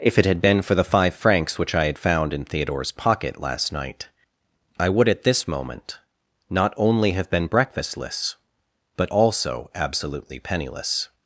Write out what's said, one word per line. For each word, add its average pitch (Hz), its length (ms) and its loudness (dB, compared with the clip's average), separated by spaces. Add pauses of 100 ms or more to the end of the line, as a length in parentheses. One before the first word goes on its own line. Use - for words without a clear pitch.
If - 160 4
it 92 80 6
had 92 160 2
been 98 220 4
for - 100 0
the 95 100 4
five 92 300 2
francs 95 460 2
which 87 160 -2
I 80 100 2
had 76 140 -2
found 78 340 0
in 71 100 -6
Theodore's 71 480 -4
pocket - 480 -2
last 67 320 -6
night, 69 380 -8 (720)
I 90 100 2
would 113 180 4
at 101 160 0
this 127 240 2
moment 67 520 -8 (500)
not 92 260 2
only 110 360 4
have 92 180 -2
been 85 180 0
breakfastless, - 880 -4 (640)
but 90 140 -2
also 101 640 0
absolutely 71 640 -6
penniless. - 680 -6 (160)